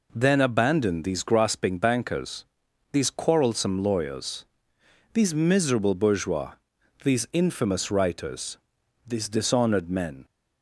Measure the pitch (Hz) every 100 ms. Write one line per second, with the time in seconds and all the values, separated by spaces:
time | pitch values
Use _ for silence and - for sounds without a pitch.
0 | _ 117 135 139 131 113 120 165 110 85
1 | 87 92 - 113 110 - 101 90 113 123
2 | 113 80 64 - - _ _ _ _ 143
3 | 127 - - 160 123 107 101 95 101 95
4 | 73 67 - - - _ _ _ _ _
5 | _ 226 202 151 165 196 151 120 101 92
6 | 107 98 - 78 65 - _ _ _ _
7 | 139 127 - 170 180 - 110 92 - 101
8 | 92 85 76 62 - - _ _ _ _
9 | 117 117 104 110 104 127 117 101 85 92
10 | 85 67 - _ _ _